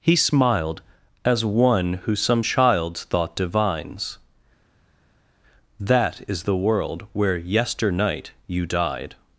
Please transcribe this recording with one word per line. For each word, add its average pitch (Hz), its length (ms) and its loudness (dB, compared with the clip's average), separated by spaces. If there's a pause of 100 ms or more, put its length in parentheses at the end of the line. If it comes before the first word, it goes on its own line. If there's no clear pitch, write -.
He 170 120 4
smiled 110 640 2 (420)
as 113 220 2
one 104 640 2
who 107 60 0
some 120 260 0
child's 101 640 0
thought 85 320 -2
divines: 92 840 -4 (1600)
"That 110 480 0
is 90 160 -6
the 98 120 0
world 95 540 -2
where 98 260 0
yesternight 92 960 -2 (160)
you 87 200 -2
died." 71 500 -4 (220)